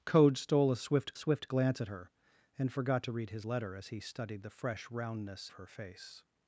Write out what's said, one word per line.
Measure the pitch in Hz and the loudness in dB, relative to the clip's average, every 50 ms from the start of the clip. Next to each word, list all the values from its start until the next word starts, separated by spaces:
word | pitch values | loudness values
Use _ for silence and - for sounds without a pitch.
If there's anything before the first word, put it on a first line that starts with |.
| _ | _
Code | - - 160 151 143 135 | 6 8 10 10 10 8
stole | - - - 151 143 143 135 | 4 -2 2 4 4 6 4
a | 127 | 2
swift | - - - 147 139 - - | 0 0 0 0 0 0 -2
swift | - - - 156 151 - - _ | -14 -6 0 0 0 0 -2 _
glance | 131 131 127 131 127 - | 2 2 4 2 2 0
at | 120 | -4
her, | 98 104 90 90 - _ _ _ _ _ _ _ _ _ | -6 -6 -10 -12 -16 _ _ _ _ _ _ _ _ _
and | - 135 127 | -2 -2 0
forgot | - 143 123 131 131 123 | 0 -2 0 0 0 0
to | - 127 | 0 -4
read | 113 117 113 98 | -4 -6 -6 -6
his | 107 110 101 | -8 -8 -4
letter | 110 120 123 113 95 92 | -2 -2 -2 -2 -4 -8
as | 98 98 - | -10 -10 -10
he | 117 107 | -12 -10
studied | - - - - 117 101 107 101 | -10 -10 -8 -8 -8 -8 -8 -10
the | 95 104 | -10 -14
fresh | - - - 127 110 - - - | -12 -6 -6 -4 -4 -6 -10 -8
roundness | 117 117 117 113 113 110 104 101 98 - - - | -8 -6 -6 -4 -6 -6 -6 -8 -10 -12 -14 -16
her | - - 92 | -16 -18 -18
face. | - - - 107 92 92 - - - - - _ _ _ _ _ | -16 -14 -14 -12 -12 -14 -18 -20 -20 -20 -20 _ _ _ _ _